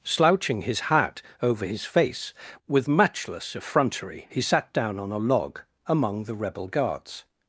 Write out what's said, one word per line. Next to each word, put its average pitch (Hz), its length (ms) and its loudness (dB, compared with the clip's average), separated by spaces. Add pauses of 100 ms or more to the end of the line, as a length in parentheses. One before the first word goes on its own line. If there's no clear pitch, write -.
Slouching 160 600 2
his 110 260 -4
hat 147 320 2 (220)
over 117 200 2
his 101 220 -6
face, - 480 0 (340)
with 139 220 2
matchless 143 640 2
effrontery 95 760 -2
he 127 140 -2
sat - 320 0
down 107 260 -2
on 101 140 -6
a 104 60 -2
log, 110 420 0 (260)
among 107 380 0
the 110 100 -8
Rebel 98 320 -6
guards. 98 560 -4 (260)